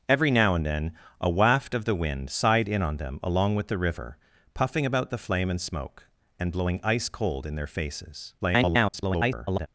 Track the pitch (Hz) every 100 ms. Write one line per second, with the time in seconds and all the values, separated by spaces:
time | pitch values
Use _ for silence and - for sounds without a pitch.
0 | - 135 151 120 107 85 76 76 80 -
1 | - _ 90 87 110 135 - 120 107 92
2 | 78 67 67 - 113 113 104 104 82 73
3 | 69 71 92 90 101 104 101 98 87 -
4 | 60 - _ _ _ - 131 160 139 127
5 | 127 120 - 92 92 87 - 76 67 -
6 | - _ _ _ 90 87 90 87 107 117
7 | - - 104 69 76 76 73 - 73 -
8 | 76 73 - _ 95 117 90 120 104 -
9 | 95 90 120 57 57 92 78